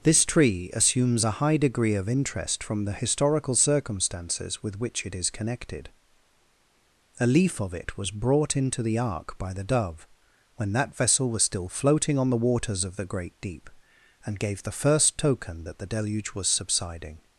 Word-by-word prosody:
This 160 0 +8
tree 100 - +2
assumes 120 +1 +4
a 110 -3 -2
high 150 +2 +3
degree 120 -7 +1
of 100 0 -4
interest 130 +3 -2
from 105 -2 -5
the 100 - -5
historical 140 +4 0
circumstances 100 - +1
with 105 -2 -8
which 120 -2 -5
it - - -10
is 90 -2 0
connected. 115 +4 -9 1.3
A 120 - +1
leaf 165 - +3
of 95 -2 -7
it 85 - -10
was 100 -1 -5
brought 135 +8 +1
into 130 -2 -1
the 115 0 -1
ark 120 -4 -5
by 95 -1 -8
the 100 0 -9
dove, 95 -9 -2 0.5
when 105 -4 -4
that 140 +4 -1
vessel 125 0 +4
was 110 -4 +1
still 90 0 +1
floating 145 - +1
on 130 0 +1
the 120 - +2
waters 115 -5 0
of 95 0 -11
the 105 -3 -7
great 90 -2 -9
deep, - - -12 0.6
and 105 -2 -7
gave 100 -3 -5
the 110 - -7
first 150 +1 +5
token 90 - -2
that - - -14
the 100 - -10
deluge 105 0 -5
was 95 -3 -1
subsiding. 85 -5 -1
110 Hz, 180 wpm, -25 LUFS, 100-130 Hz, 1.3 s, This